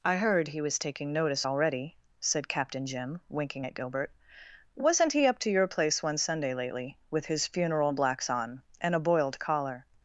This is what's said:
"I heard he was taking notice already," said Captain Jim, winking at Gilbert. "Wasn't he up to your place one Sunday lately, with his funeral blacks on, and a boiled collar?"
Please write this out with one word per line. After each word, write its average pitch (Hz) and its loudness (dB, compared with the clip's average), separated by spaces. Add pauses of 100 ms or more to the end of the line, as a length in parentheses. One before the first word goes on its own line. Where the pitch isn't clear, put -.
"I 180 2
heard 190 4
he 151 -4
was 147 0
taking 147 -4
notice 151 0
already," 139 0 (240)
said - -2
Captain 135 -2
Jim, 131 -6 (100)
winking 139 -4
at 127 -8
Gilbert. 127 -4 (640)
"Wasn't 320 2
he 285 4
up 254 4
to 220 -2
your 190 4
place 156 0
one 151 -2
Sunday 151 -2
lately, 127 -6 (120)
with 156 0
his 156 -2
funeral 156 2
blacks 131 0
on, 123 -4 (200)
and 175 0
a 165 2
boiled 151 2
collar?" 135 -2 (180)